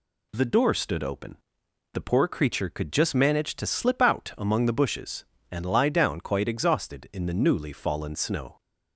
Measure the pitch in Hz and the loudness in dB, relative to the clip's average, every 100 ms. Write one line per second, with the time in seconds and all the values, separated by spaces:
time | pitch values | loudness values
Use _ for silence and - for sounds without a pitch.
0 | _ _ _ 113 123 214 254 113 - 82 | _ _ _ -2 2 4 4 0 -2 -2
1 | 71 69 52 - _ _ _ _ _ - | -2 -6 -10 -14 _ _ _ _ _ -6
2 | - - 170 - 135 - 92 - 82 - | 2 4 4 2 0 0 -4 -2 -2 2
3 | 165 131 139 147 156 - 202 - 240 254 | 2 4 2 2 -2 -6 -6 -2 -2 2
4 | 247 - - - 104 110 120 117 139 - | 2 2 -6 -4 0 2 2 2 0 -2
5 | - - - _ _ 87 87 110 147 156 | -8 -12 -14 _ _ -6 0 2 2 2
6 | 120 78 - 98 104 117 - 104 - 69 | 0 0 -2 0 0 0 0 0 -4 -12
7 | - 98 87 87 156 101 76 - 85 76 | -10 -4 -2 2 2 2 -2 -6 -4 -2
8 | 76 76 - 90 65 - _ _ _ | -4 -6 -4 -4 -6 -16 _ _ _